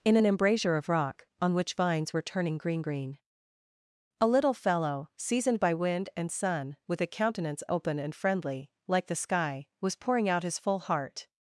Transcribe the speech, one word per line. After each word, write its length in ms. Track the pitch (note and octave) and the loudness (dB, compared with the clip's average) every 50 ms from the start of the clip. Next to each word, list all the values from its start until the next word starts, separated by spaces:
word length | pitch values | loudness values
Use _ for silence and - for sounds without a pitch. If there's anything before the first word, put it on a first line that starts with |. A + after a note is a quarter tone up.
| _ | _
In 140 | A3 A3 | 6 6
an 100 | A3 G#3+ | 6 6
embrasure 520 | G#3 G3+ F#3 F#3+ G3 A3+ A3 - F3+ D#3+ | 4 4 4 4 2 4 2 2 0 0
of 100 | D3+ - | 0 0
rock 400 | - E3+ E3 D3 C3+ - - - _ _ _ | 0 0 0 0 -2 -6 -12 -20 _ _ _
on 120 | F3+ F3+ F3 | 0 2 2
which 200 | F3+ F3 - - | 0 0 -2 -2
vines 420 | - F3+ F3+ E3 D#3 D#3 - | 0 0 0 2 0 -2 -2
were 80 | - E3 | -4 -4
turning 380 | D#3 - - F#3+ F3 E3 D#3 D3+ | -4 -4 -4 -2 -2 -2 -4 -2
green 240 | - E3+ E3 E3 | -2 -2 -2 -2
green, 360 | D#3 D#3 C#3+ C#3 C3+ C3 C#3 _ _ _ _ _ _ _ _ _ _ _ _ _ _ _ _ _ _ _ _ _ | -4 -4 -4 -4 -6 -8 -10 _ _ _ _ _ _ _ _ _ _ _ _ _ _ _ _ _ _ _ _ _
a 80 | A3+ | 2
little 240 | A3+ A#3+ C4+ C#4+ C#4 | 4 4 4 4 2
fellow, 560 | B3 - - G3 F3 E3+ E3 D3 C#3+ C#3 D3 - _ | 0 2 0 2 2 2 0 0 -2 -4 -8 -12 _
seasoned 440 | - - - A#3+ B3+ A#3+ C4 A#3 G3+ | -10 -4 0 0 2 2 2 2 2
by 140 | G3 F3 E3 | 2 2 2
wind 360 | E3 F3 F3+ F3 F3+ G3 - _ | 2 0 0 0 -2 -4 -4 _
and 120 | - E3+ E3+ | -6 -6 -4
sun, 460 | - - - F#3+ F3 D3+ C3+ C3+ D3 _ _ | -4 -4 -2 -2 -2 -2 -4 -8 -12 _ _
with 140 | - F3 - | -6 -2 -2
a 80 | F3+ | -2
countenance 560 | E3 - - A3 A3 A3 G3 E3 D#3 D3 - - - | -4 0 0 0 0 0 -2 -4 -4 -4 -6 -4 -2
open 280 | F3 E3+ - E3 D3 | -2 -2 0 -2 -2
and 160 | D3 C#3 D3+ D3 | -2 -4 -4 -6
friendly, 580 | - - F#3+ G3 F#3 - C#3 C3+ C3 C3+ _ _ _ _ | -2 0 0 0 0 -2 -4 -6 -6 -8 _ _ _ _
like 180 | - F#3 F#3 - | 0 0 0 0
the 100 | - E3+ | 0 -6
sky, 520 | - - - F#3+ F3+ E3 D3 C#3 C3+ C#3+ _ _ _ | -6 -2 -2 0 0 0 -2 -4 -8 -12 _ _ _
was 160 | - F#3+ - | -4 -4 -4
pouring 320 | _ - B3+ B3 A#3+ G#3+ | _ -2 0 0 2 2
out 160 | F#3+ F3 F3 E3+ | 2 0 0 -2
his 160 | F3 E3 - | -4 -6 -4
full 200 | - G3+ G3 F#3 | -2 -2 -2 -2
heart. 480 | - - F3 D3 C3+ - _ - - _ _ _ _ | -2 -2 -2 -2 -2 -6 _ -16 -16 _ _ _ _